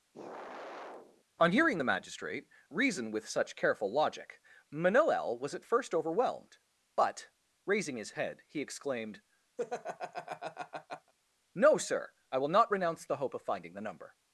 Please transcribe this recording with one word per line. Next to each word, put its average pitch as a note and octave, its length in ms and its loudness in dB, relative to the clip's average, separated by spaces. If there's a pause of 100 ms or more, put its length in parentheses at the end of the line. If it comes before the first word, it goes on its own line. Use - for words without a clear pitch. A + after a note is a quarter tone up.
(1400)
On E3+ 120 6
hearing C#4 260 4
the C#3+ 80 0
magistrate G2 640 -2 (220)
reason D#3 400 0
with G#2+ 180 -4
such - 280 -2
careful A#2 340 0
logic, B2 500 0 (300)
Manoel D3+ 680 2
was C3 160 -6
at E3+ 120 -10
first A#3+ 280 2
overwhelmed, E3 680 -2 (360)
but, - 360 0 (360)
raising E3+ 300 0
his G#2 160 -8
head, - 340 -4
he - 140 -6
exclaimed: A2+ 600 -6 (2250)
"No, B3+ 220 8
sir, - 380 -2 (180)
I C3+ 60 0
will C#3 100 2
not G3+ 240 6
renounce F3 340 0
the D3 120 -2
hope C3+ 180 -2
of A#2 80 -8
finding F2 300 -4
the G2+ 80 -10
number!" G2 340 -10 (180)